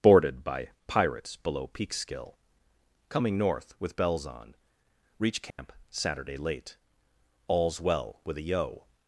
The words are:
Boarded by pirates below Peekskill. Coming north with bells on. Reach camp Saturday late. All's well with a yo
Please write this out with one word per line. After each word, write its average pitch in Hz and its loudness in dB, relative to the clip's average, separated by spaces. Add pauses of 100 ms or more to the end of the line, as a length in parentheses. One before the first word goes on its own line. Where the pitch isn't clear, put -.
Boarded 78 8
by 65 -8 (180)
pirates 76 0
below 69 -6
Peekskill. - -10 (760)
Coming 117 0
north 92 -2
with - -6
bells 85 0
on. 58 -16 (640)
Reach 113 0
camp - -16 (160)
Saturday 69 -6
late. 73 -6 (720)
All's 85 0
well 76 -2
with 76 -8
a 76 -8
yo 80 -4 (240)